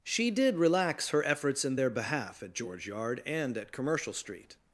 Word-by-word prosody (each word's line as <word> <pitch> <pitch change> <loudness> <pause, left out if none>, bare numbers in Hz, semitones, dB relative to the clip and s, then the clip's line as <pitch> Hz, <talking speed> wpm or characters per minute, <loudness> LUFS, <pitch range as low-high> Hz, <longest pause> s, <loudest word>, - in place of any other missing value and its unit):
She 235 +1 +2
did 260 +1 +4
relax 170 -1 +3
her 150 0 +3
efforts 145 -2 +2
in 135 -2 -1
their 130 -1 +2
behalf - - -3
at - - -13
George 90 +1 -7
Yard 115 +4 -4
and 145 -5 -2
at 105 - -9
Commercial 145 +4 -2
Street. - - -9
145 Hz, 190 wpm, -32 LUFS, 120-165 Hz, -, did